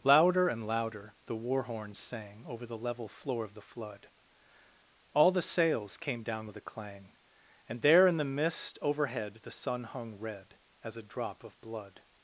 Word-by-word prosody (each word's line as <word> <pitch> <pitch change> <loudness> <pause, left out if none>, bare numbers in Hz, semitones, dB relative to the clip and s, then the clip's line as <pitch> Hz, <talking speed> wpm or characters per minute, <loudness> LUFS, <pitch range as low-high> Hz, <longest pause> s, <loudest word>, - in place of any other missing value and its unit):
Louder 175 +6 +8
and 115 -8 -2
louder 110 -2 -3
the 115 - -3
war 125 +4 -1
horns 110 -4 -6
sang 105 -2 -4
Over 120 0 -7
the 115 -1 -7
level 120 0 -4
floor 115 +2 -4
of 105 - -15
the 105 - -14
flood; 105 -2 -11 1.0
All 150 +4 +8
the 185 -1 +2
sails 155 - +3
came 120 -6 -4
down 110 -1 -4
with 105 - -12
a - - -10
clang, 100 -3 -12 0.5
And 115 +1 -7
there 175 +5 +9
in 175 - +4
the 150 - +1
mist 145 +4 0
overhead 125 -8 -1
The - - -9
sun 125 0 0
hung 115 -3 -9
red 105 -3 -9 0.3
As - - -6
a 115 - -9
drop 105 - -6
of - - -15
blood. 110 -4 -10
115 Hz, 180 wpm, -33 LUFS, 105-135 Hz, 1.0 s, there